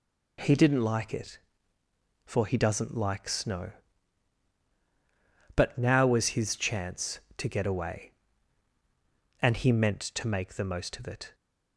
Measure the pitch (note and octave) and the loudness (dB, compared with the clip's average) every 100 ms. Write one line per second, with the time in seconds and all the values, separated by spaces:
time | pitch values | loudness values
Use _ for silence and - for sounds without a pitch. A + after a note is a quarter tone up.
0 | _ _ _ - - C#3+ D#3 C#3 A2 A2 | _ _ _ -6 2 6 6 4 0 -2
1 | G#2 - - - _ _ _ _ _ _ | -4 -8 -8 -18 _ _ _ _ _ _
2 | _ _ - B2 G#2 A#2 A2 G#2+ A2+ A#2+ | _ _ -2 -2 0 2 2 2 -4 -2
3 | G2+ G2 - - - F#2 F#2 - _ _ | -2 -4 -6 -6 -4 -6 -8 -14 _ _
4 | _ _ _ _ _ _ _ _ _ _ | _ _ _ _ _ _ _ _ _ _
5 | _ _ _ _ _ - A#2 - A#2+ C3 | _ _ _ _ _ 2 2 2 4 6
6 | C3 A#2 - - G#2+ - - G#2+ F2+ - | 6 4 2 -2 -2 -2 -4 -4 -6 -8
7 | - - _ - A#2+ G#2 G2 F#2 E2+ - | -8 -8 _ -8 -4 -2 -2 -2 -4 -8
8 | - _ _ _ _ _ _ _ _ _ | -16 _ _ _ _ _ _ _ _ _
9 | _ _ _ _ B2+ A2+ C3 A#2 G#2+ G2 | _ _ _ _ 0 2 2 4 2 0
10 | - - A#2 G2 F#2 - G2 F2+ - - | -8 -8 -4 -4 -6 -6 -6 -6 -8 -12
11 | G#2 F#2 - _ _ _ _ | -12 -14 -18 _ _ _ _